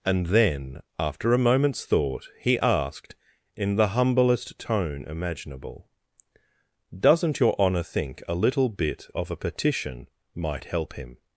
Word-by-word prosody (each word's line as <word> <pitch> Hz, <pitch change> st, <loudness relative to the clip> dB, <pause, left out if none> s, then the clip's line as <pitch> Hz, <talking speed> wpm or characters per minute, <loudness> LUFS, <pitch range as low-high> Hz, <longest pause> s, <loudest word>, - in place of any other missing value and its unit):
and 95 Hz, -2 st, +1 dB
then, 80 Hz, -11 st, +2 dB, 0.2 s
after 80 Hz, -, 0 dB
a -, -, +6 dB
moment's 130 Hz, +3 st, +3 dB
thought, 70 Hz, -2 st, 0 dB
he -, -, +2 dB
asked, -, -, -1 dB, 0.4 s
in 100 Hz, -1 st, -1 dB
the 110 Hz, -1 st, +4 dB
humblest 125 Hz, +2 st, +2 dB
tone 85 Hz, -11 st, -3 dB
imaginable, 80 Hz, -4 st, -8 dB, 1.1 s
"Doesn't 155 Hz, -, +4 dB
your 120 Hz, -, +4 dB
honour 95 Hz, -3 st, +3 dB
think 65 Hz, -5 st, -5 dB
a 85 Hz, -, -2 dB
little 130 Hz, -, +2 dB
bit 85 Hz, -7 st, -4 dB
of -, -, -4 dB
a -, -, -3 dB
petition -, -, -3 dB, 0.3 s
might 80 Hz, -5 st, -5 dB
help 80 Hz, -3 st, -4 dB
him?" 60 Hz, -3 st, -12 dB
95 Hz, 135 wpm, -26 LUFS, 75-120 Hz, 1.1 s, a